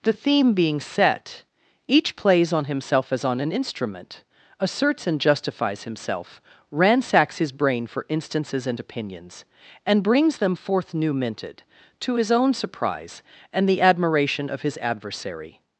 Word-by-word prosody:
The 225 - +3
theme 260 +2 +3
being 160 -5 +1
set, - - 0 0.4
each 305 +6 +3
plays 175 -4 +4
on 155 -3 0
himself 135 -2 -1
as 130 +1 -2
on 125 +1 -1
an 155 +3 -2
instrument; 255 +5 -6 0.3
asserts 275 +10 -1
and 155 -4 -1
justifies 135 -8 0
himself; 110 -4 -8 0.3
ransacks 185 - +4
his 160 -6 -1
brain 135 -4 0
for - - -8
instances 150 -4 -4
and 120 -2 -3
opinions, 95 -8 -12 0.4
and 205 -1 +4
brings 275 +7 +4
them 195 -4 +1
forth 190 0 -3
new 155 -2 -1
minted, 120 -5 -6 0.4
to 250 - -2
his 230 -1 0
own 255 +3 +4
surprise 230 - -6 0.3
and 195 0 +2
the 190 - +3
admiration 155 -6 +3
of - - -7
his 145 -2 -2
adversary. 105 -8 -7
155 Hz, 150 wpm, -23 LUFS, 135-205 Hz, 0.4 s, plays